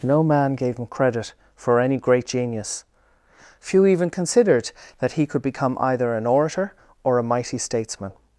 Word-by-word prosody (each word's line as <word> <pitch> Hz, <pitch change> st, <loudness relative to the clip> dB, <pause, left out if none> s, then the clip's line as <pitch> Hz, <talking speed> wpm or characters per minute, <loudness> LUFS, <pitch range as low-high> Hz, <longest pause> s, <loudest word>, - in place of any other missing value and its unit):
No 145 Hz, +5 st, +3 dB
man 145 Hz, -3 st, +3 dB
gave 125 Hz, -2 st, -3 dB
him 120 Hz, -1 st, -8 dB
credit 120 Hz, -3 st, -1 dB, 0.2 s
for 120 Hz, 0 st, +2 dB
any 130 Hz, +2 st, +2 dB
great 125 Hz, 0 st, +2 dB
genius 120 Hz, -5 st, -4 dB, 0.8 s
few 190 Hz, 0 st, +4 dB
even 180 Hz, -2 st, +3 dB
considered 175 Hz, -, +2 dB, 0.3 s
that 125 Hz, -, -1 dB
he 155 Hz, -1 st, 0 dB
could 145 Hz, 0 st, -4 dB
become 135 Hz, -1 st, -2 dB
either 125 Hz, -2 st, +1 dB
an 110 Hz, +1 st, -4 dB
orator 160 Hz, +10 st, +1 dB, 0.3 s
or 125 Hz, -2 st, +3 dB
a 120 Hz, -, 0 dB
mighty 120 Hz, +2 st, -2 dB
statesman. 110 Hz, -3 st, -5 dB
125 Hz, 165 wpm, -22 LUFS, 120-150 Hz, 0.8 s, few